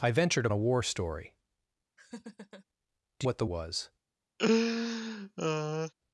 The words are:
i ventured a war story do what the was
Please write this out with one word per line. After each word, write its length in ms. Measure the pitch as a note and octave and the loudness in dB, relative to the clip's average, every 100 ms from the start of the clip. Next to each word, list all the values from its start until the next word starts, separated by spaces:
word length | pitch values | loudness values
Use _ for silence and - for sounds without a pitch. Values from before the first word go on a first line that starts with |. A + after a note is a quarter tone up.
i 60 | B2 | 4
ventured 380 | A#2 F3 - A2+ | 4 4 4 2
a 60 | G#2 | 2
war 260 | A2+ B2+ | 4 2
story 500 | - - F2 D#2+ - _ _ _ _ _ _ _ - A3+ A3+ - G3+ G3 _ _ _ _ _ _ | 0 -2 -4 -6 -10 _ _ _ _ _ _ _ -18 -16 -16 -18 -20 -20 _ _ _ _ _ _
do 80 | |
what 160 | B2+ - | -2 0
the 80 | |
was 460 | A2 F2 E2 - - _ _ _ _ _ A3 A3+ A#3 A3+ A#3 A3+ A3+ G#3+ G3 - D#3+ D#3 D3+ D#3 D#3+ _ _ | -2 -2 -6 -8 -10 _ _ _ _ _ 4 4 2 -2 -4 -6 -8 -10 -12 -4 -2 0 -2 -4 -6 _ _